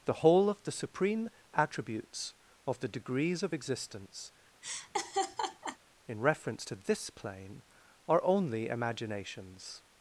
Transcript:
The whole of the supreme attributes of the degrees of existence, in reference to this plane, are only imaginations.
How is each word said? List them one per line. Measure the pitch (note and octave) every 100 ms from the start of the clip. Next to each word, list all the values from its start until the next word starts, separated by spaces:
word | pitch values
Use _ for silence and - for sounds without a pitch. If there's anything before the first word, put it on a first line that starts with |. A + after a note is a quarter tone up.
The | -
whole | B2 D#3+ F3+ G3+
of | G3+
the | -
supreme | - D3 - F#3+ A3 A3+ - -
attributes | - D3+ - - A2 - - - - - -
of | - B2+
the | A#2+
degrees | G#2+ - C3 E3 F3
of | F#3+
existence, | D#3 C3+ B2+ - G#2 F#2+ - - - - - - - - - - G4 - - - - - - - - -
in | G#2+
reference | C3 D#3 - A2 -
to | G#2
this | - G#3+ -
plane, | - A2 F#2+ F#2+ B2+ - - - - -
are | E3
only | - G3 E3+ A2+ A2+
imaginations. | A#2+ A#2 A2+ A2+ G#2 F#2+ - F#2+ F#2+ - - - -